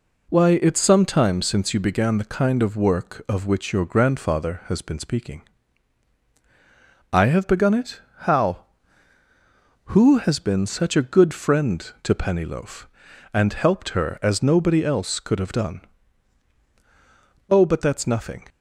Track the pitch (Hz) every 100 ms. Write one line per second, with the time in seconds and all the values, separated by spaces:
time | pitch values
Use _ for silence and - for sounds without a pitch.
0 | _ _ _ 170 175 170 160 - - 196
1 | 185 - 110 90 - 104 95 107 101 98
2 | 113 107 107 - 131 131 110 107 104 90
3 | - - - 101 98 98 - 101 85 110
4 | 127 135 - 78 82 90 - 87 - 80
5 | - 120 - 73 _ _ _ _ _ _
6 | _ _ _ _ _ _ _ _ _ _
7 | _ 90 107 175 190 185 202 226 247 -
8 | _ _ - 147 101 87 _ _ _ _
9 | _ _ _ _ _ _ _ _ - 190
10 | 247 269 - 151 - 98 98 - 165 165
11 | 131 185 175 - - 147 143 85 - -
12 | - 101 - 87 80 64 - - - _
13 | - - - 107 104 - 160 190 - 95
14 | 78 - 107 101 131 170 170 160 147 131
15 | - - - - 92 123 98 92 _ _
16 | _ _ _ _ _ _ _ _ _ _
17 | _ _ _ _ _ 196 175 165 151 139
18 | - 117 - 64 - _